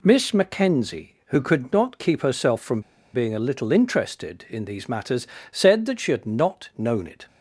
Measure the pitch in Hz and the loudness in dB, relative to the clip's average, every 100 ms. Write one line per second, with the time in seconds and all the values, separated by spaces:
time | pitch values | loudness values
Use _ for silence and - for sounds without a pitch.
0 | 180 262 - 202 185 - 190 147 107 82 | 6 4 4 0 0 0 2 2 -2 -8
1 | 78 _ _ 147 - 156 123 202 254 - | -14 _ _ -2 2 -2 2 0 0 -2
2 | - 151 139 123 131 113 - 117 - _ | -2 0 -2 0 0 0 -2 -6 -6 _
3 | _ 127 113 107 120 135 110 175 247 156 | _ -2 -2 -2 -4 -4 2 2 4 0
4 | - - 80 - - 113 104 101 - 110 | -4 -10 -14 -14 -12 -10 -8 -10 -6 -8
5 | - 123 - - - - 190 220 226 247 | -4 -6 -6 -18 -14 4 4 4 0 -4
6 | - 123 107 110 175 - - - 110 113 | -2 -2 -2 0 0 -2 -18 -6 -2 -2
7 | 85 - - _ | -4 -16 -20 _